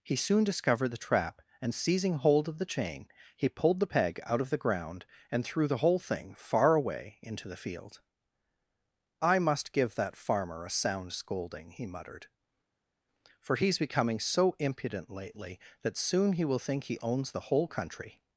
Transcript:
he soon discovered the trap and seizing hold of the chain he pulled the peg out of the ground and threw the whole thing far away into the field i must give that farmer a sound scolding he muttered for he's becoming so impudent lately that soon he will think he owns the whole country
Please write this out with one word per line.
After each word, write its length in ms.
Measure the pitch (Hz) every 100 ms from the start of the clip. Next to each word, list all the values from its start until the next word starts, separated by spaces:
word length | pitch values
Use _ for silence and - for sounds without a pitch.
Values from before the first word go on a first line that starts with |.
he 120 | -
soon 280 | 131 - 208
discovered 460 | 214 - - 120 127
the 80 | 120
trap 440 | - 107 82 - _ _
and 140 | 120
seizing 400 | - - 185 190
hold 340 | 156 147 147 156
of 80 | 156
the 80 |
chain 420 | 180 - 92 139 117 _ -
he 120 | _ 131
pulled 320 | - 160 185
the 80 | 196
peg 320 | 143 90 82
out 160 | - 117
of 80 | 131
the 80 | 147
ground 480 | 123 92 80 90 - - _
and 160 | 120
threw 220 | 120 160 147
the 100 | 131
whole 220 | 160 180
thing 340 | - 85 95
far 400 | - - 110 139
away 460 | 160 120 67 92 -
into 260 | 110 107 95
the 140 | 90
field 400 | 107 87 104 - _ _ _ _ _ _ _ _ _ _ _ _
i 160 | 165 185
must 340 | 165 147 -
give 220 | - 120
that 220 | - 98
farmer 500 | - - 107 90 82
a 60 | 87
sound 420 | - 110 98 90
scolding 560 | - - 95 87 82 85
he 160 | -
muttered 440 | 113 85 78 - - _ _ _ _ _ _ _ _ _ _ _
for 160 | - 131
he's 200 | 196 180
becoming 440 | 147 - 117 113
so 340 | - - 185 -
impudent 520 | 143 135 123 104 80
lately 500 | 95 95 104 92 92 - _
that 160 | 113 -
soon 360 | - 180 202
he 120 | 175 156
will 140 | 127
think 260 | - 139 -
he 120 | 117
owns 320 | 117 127 135
the 180 | - -
whole 160 | 143 165
country 540 | - 85 - - - _